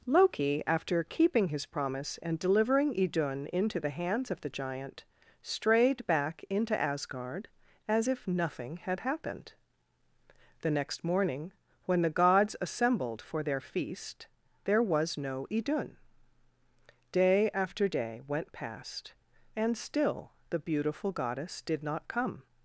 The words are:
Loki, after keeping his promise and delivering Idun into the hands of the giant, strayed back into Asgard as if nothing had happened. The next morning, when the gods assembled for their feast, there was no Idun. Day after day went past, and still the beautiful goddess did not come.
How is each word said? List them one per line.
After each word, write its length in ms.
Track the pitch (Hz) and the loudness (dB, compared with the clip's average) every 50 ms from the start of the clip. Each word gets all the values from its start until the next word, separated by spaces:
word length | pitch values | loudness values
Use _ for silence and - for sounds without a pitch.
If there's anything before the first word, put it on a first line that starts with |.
| _ | _
Loki, 560 | 240 262 349 392 370 - - 143 143 143 151 - | 4 6 6 6 6 4 0 0 0 0 0 0
after 380 | - 165 160 - - 175 170 165 | 0 0 0 0 0 0 0 0
keeping 460 | _ - - 320 349 - 233 202 160 | _ 2 4 4 4 6 4 2 2
his 180 | 151 143 - | 0 -4 -6
promise 500 | _ - 151 139 135 131 135 147 - - - - | _ -4 -2 -2 0 -2 -4 -6 -8 -10 -8 -4
and 160 | 170 160 160 | -4 -2 0
delivering 580 | - 185 196 214 220 233 269 277 294 294 247 | 2 4 4 4 4 4 2 2 2 2 2
Idun 500 | 196 185 170 - 165 147 139 135 139 143 - - | 2 0 2 2 0 0 0 -2 -4 -4 -2 0
into 260 | 180 202 220 - 175 | 0 0 0 0 -2
the 120 | 151 143 | -2 -2
hands 400 | 131 151 175 175 196 247 262 - | -4 -2 -2 -2 -2 -2 -2 -4
of 100 | 156 - | -6 -6
the 80 | - 143 | -6 -8
giant, 560 | - - 135 131 131 131 135 139 - - - _ _ _ _ _ _ _ _ | -6 -4 -6 -4 -4 -6 -8 -8 -12 -14 -20 _ _ _ _ _ _ _ _
strayed 640 | - - - - 220 226 226 240 262 269 - - | -10 -8 -2 2 2 4 6 4 4 2 0 0
back 360 | - 170 147 143 156 165 - - _ | 0 2 2 2 -2 -4 -8 -8 _
into 300 | 196 208 226 214 220 - | 0 0 0 0 0 0
Asgard 720 | - 147 143 143 - - - 127 123 127 135 185 233 - _ _ _ _ _ _ _ | 0 0 0 -4 -6 -8 -8 -6 -6 -6 -6 -8 -10 -12 _ _ _ _ _ _ _
as 220 | - 214 226 220 | 0 2 2 2
if 180 | 247 262 - - | 2 -2 -2 -2
nothing 520 | 196 180 175 170 156 - - 120 123 160 | -2 0 0 0 -2 -2 -6 -10 -8 -10
had 240 | 175 - 190 185 180 | -8 -4 -4 -4 -2
happened. 520 | - 254 294 320 - - 92 73 - - - _ _ _ _ _ _ _ _ _ _ _ _ _ _ - - _ - - _ _ | -2 -4 -4 -4 -6 -8 -8 -8 -12 -18 -20 _ _ _ _ _ _ _ _ _ _ _ _ _ _ -20 -20 _ -20 -20 _ _
The 80 | - 165 | -2 0
next 340 | 151 147 143 - - - - | 0 0 -2 -4 -8 -6 -4
morning, 480 | 165 180 190 202 170 127 143 156 190 _ _ _ _ _ _ _ | -2 0 0 0 0 -2 -4 -8 -12 _ _ _ _ _ _ _
when 180 | - 180 175 | 0 2 2
the 80 | 170 160 | 2 2
gods 460 | 156 - 180 180 185 196 214 208 - - | 4 4 6 6 8 6 4 4 0 -8
assembled 600 | 180 - - - 240 247 254 180 131 120 113 107 | -8 -8 -2 0 2 2 2 2 0 -4 -4 -8
for 220 | - - - 156 151 | -10 -6 -4 -2 -2
their 160 | 151 139 135 | -2 -2 -4
feast, 680 | - - - 185 143 101 - - - - - _ - _ _ _ _ _ _ _ _ | -6 -4 -4 -4 -4 -4 -6 -10 -10 -14 -14 _ -20 _ _ _ _ _ _ _ _
there 160 | - 202 220 | 2 2 2
was 360 | 240 202 165 147 160 165 - | 4 4 2 2 2 0 -4
no 300 | 151 139 135 131 131 139 - | -6 -4 -4 -4 -6 -6 -2
Idun. 460 | 214 226 226 277 302 285 139 - - - - - _ - - _ _ _ _ _ _ _ _ _ _ _ _ - _ _ _ _ | -2 -2 0 0 0 0 -2 -4 -10 -18 -20 -20 _ -20 -20 _ _ _ _ _ _ _ _ _ _ _ _ -20 _ _ _ _
Day 380 | - 180 185 185 185 202 214 214 | 2 4 6 6 6 6 4 2
after 360 | - 196 190 180 - - 202 | 0 -2 -4 -4 0 0 0
day 340 | 190 - 139 117 113 113 120 135 | 0 2 -2 -2 -4 -6 -10 -6
went 240 | 139 143 151 - - | -4 -4 -4 -4 -6
past, 640 | - - 139 117 110 - 127 - - - - - - _ _ _ _ _ _ - - | -10 -10 -8 -8 -8 -10 -12 -14 -14 -14 -14 -16 -20 _ _ _ _ _ _ -10 -4
and 200 | 220 220 233 233 | -2 0 0 -2
still 560 | - - - - 294 302 196 123 - - - _ _ _ _ | -4 -6 -4 0 0 2 2 0 -2 -10 -14 _ _ _ _
the 100 | - 160 | -6 -4
beautiful 520 | - 170 156 147 147 151 147 - - 196 | -2 -2 -2 0 0 -2 -4 -2 -6 -4
goddess 500 | 175 - 131 117 123 135 156 185 - - | -4 -2 -4 -4 -4 -6 -8 -10 -12 -12
did 200 | - - 160 143 | -4 -4 -4 -2
not 260 | 151 151 151 165 - - | -2 -6 -6 -6 -8 -6
come. 380 | - 233 254 208 - - - _ _ _ | -4 -4 -2 -4 -6 -8 -14 _ _ _